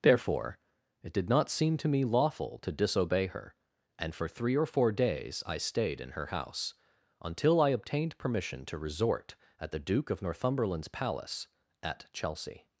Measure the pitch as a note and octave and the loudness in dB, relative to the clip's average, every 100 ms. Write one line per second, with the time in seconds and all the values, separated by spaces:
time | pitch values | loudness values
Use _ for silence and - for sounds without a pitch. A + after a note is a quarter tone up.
0 | A2 B2 - C#2+ A1+ - _ _ _ _ | 8 6 4 0 -2 -10 _ _ _ _
1 | - G2+ F2+ C3 - - D#3 D#3+ D#3 C#3 | -4 -2 4 4 4 0 0 2 2 2
2 | B2+ A#2 D3+ - - - - D2+ G2+ G2+ | 4 4 2 0 -8 -4 -6 0 2 2
3 | F2 F#2 F#2 - G1+ _ _ _ _ - | 2 2 0 -4 -14 _ _ _ _ -6
4 | E2 - E2 - A#2+ C3+ D#3+ - B2+ G#2+ | -6 -4 -6 -2 0 0 0 2 2 4
5 | B2 D2 A#1 - - D#2 - - G#2 C2 | 0 0 -4 -8 -6 -4 -2 0 0 -2
6 | B1+ D2+ D2 E2+ B1+ - - - _ _ | -8 -6 -4 -4 -4 -8 -8 -10 _ _
7 | _ _ E2+ E2+ D3 E3 C#3+ B2 - C#3+ | _ _ -8 2 4 6 4 2 -2 -2
8 | D#3+ - C3 A2+ - B1+ C2+ D#2+ D#2 D2+ | -2 -4 -2 -2 -2 -8 -8 -6 -6 0
9 | A2+ F2 - - _ _ D#2+ D#2 C#2+ A2 | 0 0 -4 -20 _ _ -6 -6 0 0
10 | - G2 F#2 E2 B2+ C3+ G#2+ E2+ - - | 0 -4 -2 0 0 2 0 -2 -6 -4
11 | B2 C#2+ - - - _ _ _ D#2+ - | -2 -2 -6 -10 -12 _ _ _ -8 -6
12 | - - E2+ D#2 - - _ _ | -10 -4 -4 -4 -10 -12 _ _